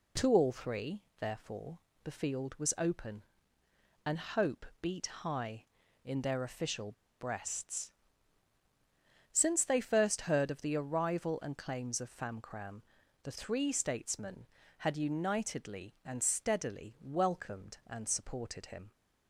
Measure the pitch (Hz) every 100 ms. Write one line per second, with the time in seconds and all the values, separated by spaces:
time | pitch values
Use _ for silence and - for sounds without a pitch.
0 | _ - 262 214 135 - - 110 123 208
1 | _ _ 110 107 - 104 107 165 _ _
2 | - - 151 131 135 - 151 - 170 170
3 | 113 107 - _ _ _ _ _ _ _
4 | - 160 - - 180 - - - 170 185
5 | - - 170 139 113 110 _ _ _ _
6 | 127 135 135 131 127 - 160 - 104 -
7 | _ _ 123 107 - - - - - _
8 | _ _ _ _ _ _ _ _ _ _
9 | _ _ _ - 320 339 - 262 - 220
10 | 214 - - 147 139 143 151 147 143 160
11 | 170 170 165 160 143 139 - 127 123 117
12 | 120 - 120 113 - 110 101 101 - _
13 | _ _ - - - 247 285 262 - 120
14 | - - 98 - 117 _ - _ 160 151
15 | 147 151 185 214 220 135 - 98 98 _
16 | - 127 - - - 214 131 101 107 -
17 | 135 151 185 175 - 98 101 - - 117
18 | 110 - - 127 113 - - 92 98 _
19 | _ _